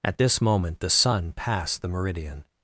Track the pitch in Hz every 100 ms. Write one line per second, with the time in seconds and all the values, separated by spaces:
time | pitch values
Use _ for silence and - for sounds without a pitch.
0 | - - 123 - 110 104 87 82 92 -
1 | 123 107 85 - - 101 85 - 90 90
2 | 95 85 76 73 - _